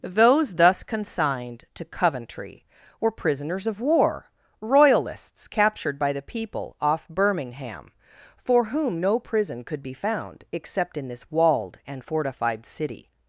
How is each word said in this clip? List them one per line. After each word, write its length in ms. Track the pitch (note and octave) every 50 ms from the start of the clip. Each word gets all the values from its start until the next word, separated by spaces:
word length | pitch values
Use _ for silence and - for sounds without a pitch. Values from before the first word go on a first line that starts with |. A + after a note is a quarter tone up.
Those 540 | - F#3 F3+ G#3 A3+ A#3+ C4+ D#4 D#4 A3+ F3+
thus 260 | D#3+ E3+ F3+ F#3+ -
consigned 840 | - - A3+ G#3+ G#3 - - - D#3+ C#3+ C3+ B2+ B2 B2 A#2+ A2+ - _ _
to 100 | - E3
Coventry 800 | _ - - F#3+ E3 C#3+ B2 A#2 - - - G#2 F#2+ F2+ - _ _ _ _ _ - _ _
were 120 | - A3+
prisoners 560 | G#3+ - - E3 C#3+ C3 C#3+ D3+ F3 G3 F#3+
of 140 | A3 G3+ F#3+
war, 500 | A#3 C#4+ E4 D#4 G#3 B2+ E2 C#2 - _ _ _ _ _ _ _
Royalists 840 | G#3+ A3 C4 C#4+ D4 C#4+ B3 E3 B2 F#2+ D#2 - - - _ - -
captured 500 | - - A3 G#3 G#3+ G#3 - - D3+ C#3
by 140 | C#3+ D3 C#3+
the 100 | C#3 C#3
people 540 | C#3 - - A3+ A3+ G#3+ - A2+ G2 B1 - _
off 260 | - D3 D#3 D#3+ -
Birmingham, 840 | - D#3+ F3+ G3 G#3 G3 E3+ C3+ B2 A#2+ C3+ C#3 A#2+ G2 D2+ B1 - _ _ _ _ - - - - _
for 300 | _ _ - B3 A#3+ A3+
whom 340 | G#3+ A#3 D#4 D#4 B3+ F3 E3
no 200 | F3 G3 G#3+ A3+
prison 440 | _ - - A3 G#3 E3 C3 A#2+ B2
could 180 | - D#3+ C#3
be 120 | C#3 C3+ B2+
found 500 | - - G#3+ A3+ E3+ A2 F#2+ D#2+ - - _
except 460 | - E3+ - - - G3+ F3 - -
in 100 | D3 C3+
this 240 | B2+ B2 A#2+ - _
walled 480 | D3+ D#3+ E3 E3 C#3+ A#2+ G2+ F2+ - - _
and 180 | - C#3+ C3+
fortified 680 | - - D#3 D#3 D3 C#3 B2+ _ A#2 A#2 A2+ A2 A2+
city. 440 | - - - D#3 C#3+ A2+ - _ _ _ _ _